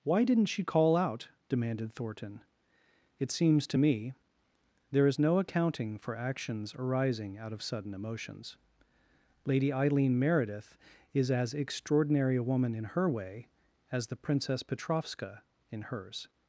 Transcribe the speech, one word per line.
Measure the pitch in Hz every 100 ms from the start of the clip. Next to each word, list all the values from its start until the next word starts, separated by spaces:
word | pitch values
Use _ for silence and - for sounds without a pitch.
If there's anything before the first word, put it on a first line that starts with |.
"Why | 139 185
didn't | 247 233 202
she | -
call | 180 160 160 170
out?" | 180 113 - _ _
demanded | 127 117 110 113
Thornton. | - 113 107 104 107 _ _ _ _ _ _ _ _
"It | 131
seems | - 165 151 -
to | 127
me" | 151 113 117 - _ _ _ _ _ _ _
"There | 135 143
is | 135
no | 151 180
accounting | 185 175 170 - 110 107
for | - 113
actions | 127 131 - 110 101
arising | - 127 131 135 110 104 98
out | 110
of | 110
sudden | - 113 101
emotions. | 95 110 113 - 101 113 - _ _ _ _ _ _ _ _
Lady | 135 135 139
Eileen | 131 143 143 135 123
Meredith | 139 170 110 104 - _ - - _
is | 139 127
as | 127 123
extraordinary | 143 139 - - 147 151 147 131 127
a |
woman | 120 131 123
in | 113 107
her | 170 185
way | 117 95 107 - _ _ _ _
as | 127 113
the | -
Princess | - 143 - 131
Petrovska | - 123 - 160 - - 98 104 _ _ _
in | 110
hers. | 107 117 95 - - _